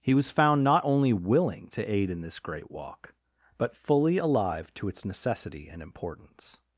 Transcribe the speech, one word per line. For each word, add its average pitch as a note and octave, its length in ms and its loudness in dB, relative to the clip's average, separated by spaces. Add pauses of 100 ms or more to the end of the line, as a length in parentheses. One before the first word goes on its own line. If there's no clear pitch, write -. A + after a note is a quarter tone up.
He C3 140 2
was C#3 160 2
found D3+ 320 4
not C#3+ 220 4
only C#3 280 4
willing A2 560 2
to - 160 -6
aid G2+ 240 0
in F2 120 -6
this E2 180 -10
great - 320 -10
walk, - 440 -14 (420)
but - 180 -4
fully D3+ 420 2
alive G2 580 0
to - 120 -6
its - 180 -8
necessity D#2 640 -6
and E2 140 -14
importance. - 760 -14 (180)